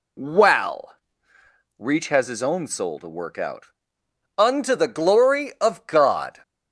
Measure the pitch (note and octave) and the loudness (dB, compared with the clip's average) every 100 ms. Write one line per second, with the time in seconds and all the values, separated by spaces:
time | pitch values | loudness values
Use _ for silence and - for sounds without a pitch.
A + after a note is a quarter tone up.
0 | _ - C#3 E3+ G3 C3 F#2+ C#2 - _ | _ -14 0 4 6 4 0 -10 -16 _
1 | _ _ _ _ _ _ _ _ A2 D#3 | _ _ _ _ _ _ _ _ -4 -4
2 | - C#3+ B2 A2+ B2+ F3+ D3 - F#2 D2 | 2 0 0 -4 -4 -4 -6 -6 -6 -8
3 | E2+ E2 E2+ - D#2+ A#1 _ _ _ _ | -12 -12 -12 -8 -8 -10 _ _ _ _
4 | _ _ _ - A3 C#4 B3+ B3+ D3+ C3 | _ _ _ 0 0 0 -2 -2 -2 0
5 | E3+ G#3+ B3+ C#4+ C#4+ - A3+ F3+ - D#3 | 2 4 4 0 -6 -2 -2 -2 -2 2
6 | C3+ F2 C#2 _ _ _ _ | 4 2 -6 _ _ _ _